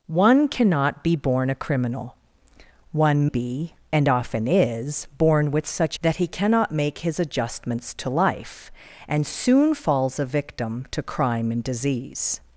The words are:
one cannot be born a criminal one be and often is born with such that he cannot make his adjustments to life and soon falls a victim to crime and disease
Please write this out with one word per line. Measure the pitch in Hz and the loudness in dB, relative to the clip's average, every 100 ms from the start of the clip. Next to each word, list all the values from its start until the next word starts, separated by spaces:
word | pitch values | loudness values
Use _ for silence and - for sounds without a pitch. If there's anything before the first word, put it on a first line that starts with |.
| - | -2
one | 160 208 269 294 | 2 6 6 4
cannot | - 220 151 139 - | 2 2 4 0 0
be | 165 | 0
born | 165 139 127 131 | 0 2 0 0
a | |
criminal | 135 - 135 123 123 120 - _ _ _ - - _ _ | -4 -2 0 0 -4 -10 -16 _ _ _ -20 -20 _ _
one | 156 151 147 | 0 2 4
be | 143 123 123 131 165 _ _ | 2 0 -4 -6 -8 _ _
and | 151 139 | 2 2
often | 123 123 113 113 | 2 0 -4 2
is | 285 120 113 135 147 - - | 2 2 0 -6 -8 -12 2
born | 160 151 147 | 4 4 2
with | 147 - | -2 -4
such | - 160 - | -2 -2 0
that | 165 156 | -2 0
he | 175 | -4
cannot | - 202 226 - | 0 2 2 0
make | 151 147 - | 0 -2 -2
his | 170 156 | -4 -2
adjustments | 160 - 117 - - 117 - - | -2 -2 -4 -6 -6 -6 -6 -8
to | 131 | -4
life | 139 185 107 - - - - - - - | 2 0 0 -12 -18 -20 -20 -20 -20 -4
and | 151 151 | -2 -2
soon | - - 262 302 | -2 2 4 4
falls | 302 - 139 131 - | 0 0 0 0 -2
a | |
victim | 131 147 - - 117 117 127 | -2 -2 -4 -8 -6 -6 -6
to | - | -8
crime | - - 131 233 117 | -6 -2 0 0 0
and | 117 | -2
disease | 123 120 139 127 135 - - - - | -4 -2 -2 -2 -6 -8 -8 -8 -12